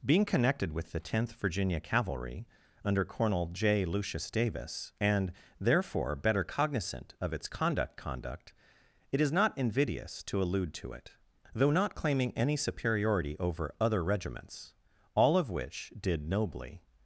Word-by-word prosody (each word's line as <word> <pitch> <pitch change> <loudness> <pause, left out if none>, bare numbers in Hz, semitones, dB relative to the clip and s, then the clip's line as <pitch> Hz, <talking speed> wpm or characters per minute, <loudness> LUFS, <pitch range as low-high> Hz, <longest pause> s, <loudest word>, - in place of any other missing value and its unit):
Being 180 +9 +6
connected 125 - +2
with 80 +1 -6
the 80 - -2
Tenth 110 +9 -1
Virginia 95 -4 0
Cavalry, 60 -4 -2 0.4
under 100 -2 +2
Colonel 95 -4 0
J. 105 +1 +3
Lucius 100 +3 -3
Davis, 115 0 -2
and, 100 -3 +2 0.3
therefore, 75 +3 +2
better 100 +7 +2
cognizant 145 - -2
of - - -2
its - - -4
conduct - - -1
conduct, - - -8 0.6
it 135 - +2
is 150 -2 +4
not 200 +6 +4
invidious 135 +2 -1
to 100 - -1
allude 90 -3 0
to - - -8
it, - - -14 0.4
though 135 +5 +4
not 185 +7 +3
claiming 135 -5 +1
any 145 +6 +2
superiority 105 - 0
over 85 -4 -3
other 110 -5 +3
regiments, 100 +2 -4 0.4
all 170 - +6
of 160 - +1
which 85 - -6
did 80 -5 -1
nobly. 85 - -3
100 Hz, 145 wpm, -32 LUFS, 85-125 Hz, 0.6 s, Being